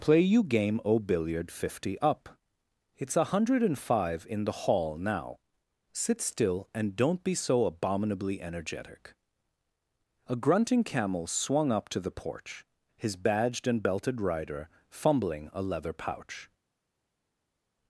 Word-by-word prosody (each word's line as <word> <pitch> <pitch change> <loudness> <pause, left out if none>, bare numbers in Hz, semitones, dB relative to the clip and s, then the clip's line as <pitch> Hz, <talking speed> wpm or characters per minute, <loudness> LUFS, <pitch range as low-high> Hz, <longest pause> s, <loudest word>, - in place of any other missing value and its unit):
'Play 155 +1 +7
you 205 +8 +6
game 110 - +1
o' 110 +2 +4
billiard 85 -5 -1
fifty - - -5
up.' - - 0 0.6
'It's 140 +2 -4
a 165 +2 +3
hundred 235 +6 +4
and 215 - +3
five 85 -7 0
in 105 -2 -3
the 105 -3 -4
hall 80 -2 +1
now. 95 +1 -3 0.6
Sit - - 0
still 90 +1 0
and 105 -3 -3
don't 165 - +2
be 185 0 -1
so 125 -6 +3
abominably 100 +2 -2
energetic.' 85 -2 -9 1.1
A 125 - -2
grunting 225 - +4
camel 95 - -2
swung 140 - +2
up 105 - -2
to - - -2
the - - -6
porch, - - -10 0.3
his 105 -5 -4
badged 115 +6 +1
and 115 -4 +1
belted 105 +6 -1
rider 80 -4 -4 0.2
fumbling 100 - +1
a 95 - -6
leather 95 -1 -4
pouch. - - -9
105 Hz, 135 wpm, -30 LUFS, 90-135 Hz, 1.1 s, Play